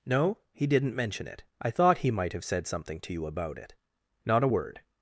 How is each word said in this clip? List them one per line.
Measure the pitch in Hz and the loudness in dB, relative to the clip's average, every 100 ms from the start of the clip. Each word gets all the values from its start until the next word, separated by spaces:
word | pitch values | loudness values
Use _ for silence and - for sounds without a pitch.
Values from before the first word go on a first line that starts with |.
"No, | - 131 170 226 _ | 0 2 2 -2 _
he | - 143 | -4 2
didn't | 139 135 | 2 2
mention | 117 117 - - | -2 -4 -4 -10
it. | - - _ | -12 -20 _
I | 117 | -2
thought | - 180 175 | 4 4 6
he | 135 | 2
might | 107 90 | 2 0
have | 87 | -4
said | - 90 82 | -2 -4 -2
something | 85 - 80 | -8 -6 -10
to | - | -6
you | 85 78 | -6 -4
about | 80 82 67 | -4 -6 -8
it." | - - _ _ _ _ | -14 -20 _ _ _ _
"Not | - 113 | 2 2
a | 135 | 4
word." | 104 73 - _ _ | 2 -2 -12 _ _